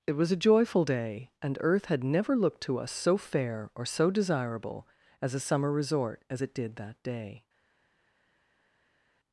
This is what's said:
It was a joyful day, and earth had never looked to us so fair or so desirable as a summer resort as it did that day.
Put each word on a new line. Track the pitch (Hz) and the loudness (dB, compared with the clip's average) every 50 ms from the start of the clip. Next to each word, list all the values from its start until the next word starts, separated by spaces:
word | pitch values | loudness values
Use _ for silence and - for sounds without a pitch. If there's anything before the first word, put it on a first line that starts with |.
| _ | _
It | - 147 | -2 0
was | 147 170 165 | 2 2 2
a | 190 170 165 | 2 4 6
joyful | 220 214 220 233 - - 190 160 | 6 8 8 6 4 2 2 2
day, | 147 135 120 117 113 104 107 127 - _ _ - | 4 2 0 0 -4 -6 -8 -12 -14 _ _ -6
and | 143 135 - | -6 -4 0
earth | - 160 180 202 - | 2 2 2 2 2
had | - 170 131 123 | 0 -2 0 2
never | 131 147 175 214 - 277 | 2 2 2 2 2 2
looked | 240 196 156 - - - | 2 2 0 0 -2 -4
to | - 131 120 | -4 -4 -4
us | 120 - | -4 -6
so | - - - 170 185 | -8 0 2 2 2
fair | 202 - - - 151 127 120 113 107 107 - _ | 2 0 -2 -2 -2 -2 -2 -4 -6 -8 -10 _
or | - 123 | -8 -8
so | - - - 160 180 | -6 0 2 2 2
desirable | 190 214 202 180 165 135 123 120 117 113 - 107 - 107 - _ _ _ _ _ _ _ | 2 0 0 0 0 0 0 -4 -6 -6 -8 -8 -10 -10 -14 _ _ _ _ _ _ _
as | - 131 127 | -6 -4 -4
a | 139 | -4
summer | - - 156 143 143 143 | -2 0 0 2 2 0
resort | 147 147 147 131 156 143 123 113 110 - _ | 0 0 0 0 0 0 0 -2 -6 -10 _
as | _ 131 127 | _ -6 -6
it | 135 131 _ | -6 -4 _
did | - 120 110 113 | -6 -6 -6 -8
that | - 107 104 113 _ | -10 -12 -12 -14 _
day. | _ 127 120 117 110 98 104 110 _ _ _ _ _ _ _ _ _ _ _ _ _ _ _ _ _ _ _ _ _ _ _ _ _ _ _ _ _ _ _ _ _ _ _ _ _ _ | _ -8 -8 -6 -8 -10 -12 -16 _ _ _ _ _ _ _ _ _ _ _ _ _ _ _ _ _ _ _ _ _ _ _ _ _ _ _ _ _ _ _ _ _ _ _ _ _ _